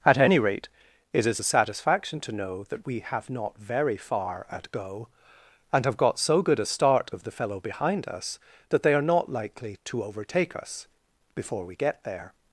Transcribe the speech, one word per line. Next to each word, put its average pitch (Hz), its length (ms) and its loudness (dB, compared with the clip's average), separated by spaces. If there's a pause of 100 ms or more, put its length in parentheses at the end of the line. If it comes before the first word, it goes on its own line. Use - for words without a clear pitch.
At 131 120 8
any 175 220 6
rate, 101 280 0 (460)
it 110 120 2
is 113 140 2
a 104 40 -6
satisfaction 139 760 2
to - 100 -10
know 98 380 -6
that - 160 -8
we 120 160 -4
have - 280 -8
not 117 300 -6
very 117 380 -2
far 92 540 -6
at - 200 -10
go, 104 380 -10 (640)
and 135 120 2
have 127 140 2
got 123 220 4
so 165 240 4
good 156 160 4
a 101 80 -2
start - 460 2
of 98 120 -12
the 113 60 -6
fellow 101 300 -6
behind 151 480 -2
us - 300 -10 (320)
that 147 120 4
they 151 100 6
are 143 100 4
not 170 280 2
likely 110 560 -8
to 120 160 -4
overtake 107 540 -4
us, - 300 -12 (480)
before - 300 -6
we 90 100 -12
get - 300 -2
there." 95 300 -10 (180)